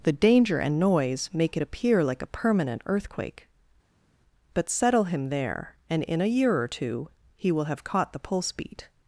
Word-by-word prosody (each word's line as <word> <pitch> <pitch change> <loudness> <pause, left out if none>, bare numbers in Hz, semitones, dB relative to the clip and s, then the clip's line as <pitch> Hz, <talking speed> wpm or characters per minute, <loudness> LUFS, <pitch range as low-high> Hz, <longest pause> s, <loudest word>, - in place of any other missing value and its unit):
The 160 - +4
danger 215 +3 +6
and 150 +2 0
noise 150 -8 +2
make 165 0 0
it 160 - 0
appear 215 - +2
like 130 -1 -3
a - - -8
permanent 175 - 0
earthquake. 200 +1 -5 1.1
But - - -1
settle 245 -3 +4
him 155 -8 -4
there, 140 -4 -4
and 160 -1 -1
in 165 0 -2
a 205 +5 +1
year 255 -2 +3
or 120 - -2
two 125 +4 -6 0.3
he 185 - 0
will 155 -2 0
have 145 -1 -6
caught 190 -4 -1
the 150 - -10
pulse 185 +4 -2
beat. - - -12
165 Hz, 185 wpm, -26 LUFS, 145-200 Hz, 1.1 s, danger